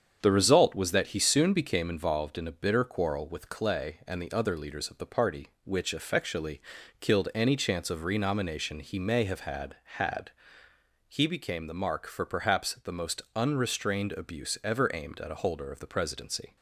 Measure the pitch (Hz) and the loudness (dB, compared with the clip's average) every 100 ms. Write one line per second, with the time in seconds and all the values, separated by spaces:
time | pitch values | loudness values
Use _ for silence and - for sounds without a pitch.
0 | _ _ 104 98 95 156 160 98 92 95 | _ _ 6 6 8 8 8 4 2 2
1 | 82 101 - 135 170 190 - 90 85 80 | 2 0 4 6 4 2 0 0 0 -2
2 | 85 76 76 - 82 80 98 113 123 - | 0 0 -2 -6 -8 -2 2 2 0 0
3 | 82 73 76 80 - - 107 82 71 - | 0 0 -6 -10 -10 -2 0 0 -4 -10
4 | - 90 85 104 104 82 71 73 - - | -8 -6 -4 0 0 -2 -6 -6 -8 -8
5 | - - 113 73 - _ - 95 - 80 | -4 0 0 -2 -14 _ -4 -2 -2 -6
6 | - - - 87 78 71 - - - _ | 0 -2 0 -4 -4 -8 -14 -18 -20 _
7 | - 104 - 110 117 139 - 90 - 82 | 4 4 4 2 2 2 2 0 -2 -4
8 | 85 107 98 104 90 78 - 76 - 98 | 0 0 2 0 -2 -4 -6 -8 -6 -4
9 | 95 120 101 95 - 71 69 - - - | 0 2 2 -2 -4 -6 -8 -12 -16 -4
10 | - - - _ - - - _ _ _ | -2 -2 -10 _ -20 -20 -20 _ _ _
11 | _ - 156 170 - 85 80 82 95 78 | _ 0 0 0 -6 -6 -6 -4 -2 -2
12 | - - 90 87 - 95 - - - 87 | -6 -6 -4 0 2 2 0 -8 -8 -6
13 | 82 - - 110 127 143 120 - 104 101 | -4 -6 -6 0 0 2 0 0 0 0
14 | 101 - 82 76 - - 107 113 131 82 | -2 -4 -8 -8 -6 -4 -2 0 0 0
15 | 73 - 78 78 95 78 69 71 73 98 | -8 -10 -10 -2 -2 -2 -8 -8 -6 -2
16 | 80 65 - - - _ | -2 -4 -8 -8 -8 _